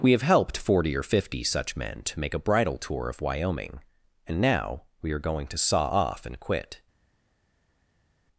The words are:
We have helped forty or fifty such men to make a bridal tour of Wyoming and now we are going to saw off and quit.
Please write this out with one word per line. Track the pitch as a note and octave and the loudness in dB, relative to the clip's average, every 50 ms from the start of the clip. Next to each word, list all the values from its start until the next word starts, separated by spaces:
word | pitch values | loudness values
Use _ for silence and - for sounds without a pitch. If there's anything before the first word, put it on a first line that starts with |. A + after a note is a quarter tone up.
We | - B2+ B2+ | 8 6 6
have | A2+ B2+ | 6 6
helped | D#3 F#3+ D3 F#2 - - | 6 6 6 6 2 -4
forty | - - - G2+ F2+ D#2+ D#2+ C2+ | -4 2 4 4 4 4 2 0
or | C#2 - | -2 0
fifty | - - G2+ - - - B1+ A#1+ | 2 2 2 2 0 -8 -4 -4
such | - - D2 C#2 - - | -2 -2 -2 -2 -4 -6
men | C#2+ A#1+ G#1 - A1 - | -6 -6 -6 -8 -8 -8
to | - - D#2 | -8 -4 -4
make | D2+ C2+ | -4 -4
a | - D#2 | -4 -2
bridal | - - G#2 A2+ A#2 E2 C2+ C2 | 0 2 2 4 2 0 -2 -4
tour | - - - B1+ A#1+ A#1+ | -6 -6 -4 -4 -4 -6
of | A#1+ - | -6 -4
Wyoming | D2+ C#2 C2+ D2 E2 F#2+ F2 B1 G1+ - - C2 - _ _ _ _ _ _ _ _ | -4 -2 -2 0 -2 -2 -2 -2 -6 -8 -12 -16 -18 _ _ _ _ _ _ _ _
and | - E2 E2+ | -4 0 2
now | A2+ C3+ B2 C#2+ G1+ G1+ A#1+ - - _ _ _ | 2 2 2 2 0 -4 -8 -10 -12 _ _ _
we | - D#2+ | -6 -4
are | D2+ D2+ | -4 -2
going | D2 E2 D#2 D2+ C#2+ - | -2 -4 -4 -4 -6 -6
to | - D#2 | -6 -4
saw | - - - E2+ D2+ | -2 0 2 0 0
off | C2 - G2 E2+ A1+ G1+ - - | 2 2 0 0 0 -4 -8 -12
and | A#1+ B1 - | -14 -14 -12
quit. | - - G2 C2 - _ - - _ _ _ _ _ _ _ _ _ _ _ _ _ _ _ _ _ _ _ _ _ _ _ _ _ _ _ _ _ _ _ | -4 -4 -4 -4 -4 _ -20 -20 _ _ _ _ _ _ _ _ _ _ _ _ _ _ _ _ _ _ _ _ _ _ _ _ _ _ _ _ _ _ _